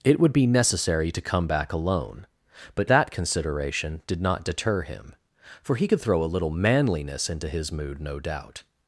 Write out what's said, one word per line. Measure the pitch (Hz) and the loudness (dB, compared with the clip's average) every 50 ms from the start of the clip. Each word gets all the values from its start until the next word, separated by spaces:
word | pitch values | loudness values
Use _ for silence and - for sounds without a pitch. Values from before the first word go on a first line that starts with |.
| - | 4
It | 135 147 143 | 4 4 6
would | 170 156 127 | 4 4 6
be | 147 131 | 4 4
necessary | 120 120 123 117 - - 87 - - 82 80 80 82 | 6 6 4 4 4 2 0 0 0 0 0 0 0
to | - - | -2 -4
come | - - - 90 85 | -2 0 0 0 2
back | 78 80 76 76 - | 0 0 -2 -2 -2
alone, | - 80 82 92 95 85 64 50 50 - 92 _ _ _ _ _ _ - - - _ | -4 -2 0 0 0 -2 -2 -6 -12 -16 -18 _ _ _ _ _ _ -20 -20 -8 _
but | - 202 | -4 2
that | - 127 143 143 - | 4 4 4 4 2
consideration | - - 87 - - 87 76 76 71 73 71 69 67 - - 76 78 82 _ | -4 -4 -4 -2 -2 -2 -2 -2 -4 -2 -4 -4 -4 -4 -6 -6 -8 -8 _
did | - 90 85 | -6 -4 0
not | 92 92 90 - - | 0 0 0 0 -2
deter | - 85 - - 113 104 92 | -6 -6 -2 -2 -2 -2 -2
him, | 78 - 60 50 53 - - _ _ _ _ _ _ - - - | -4 -6 -12 -14 -14 -20 -20 _ _ _ _ _ _ -20 -20 -14
for | _ - 131 | _ -4 0
he | 117 196 | 0 2
could | 202 220 160 | 2 2 0
throw | - 117 92 82 | 2 2 2 2
a | 80 | 2
little | 82 82 90 85 78 | 0 0 0 0 0
manliness | 78 85 95 110 123 143 147 120 87 76 73 71 69 67 - - | 0 2 2 4 4 4 4 2 0 0 -4 -6 -6 -6 -6 -6
into | 85 76 - | -4 -6 -6
his | 76 82 82 78 - | -4 -4 -4 -4 -4
mood, | 82 76 73 69 69 69 | -6 -6 -6 -6 -8 -8
no | 76 73 71 71 | -8 -8 -8 -6
doubt. | 76 85 78 67 62 58 - - _ _ _ _ _ | -6 -6 -6 -6 -8 -14 -20 -20 _ _ _ _ _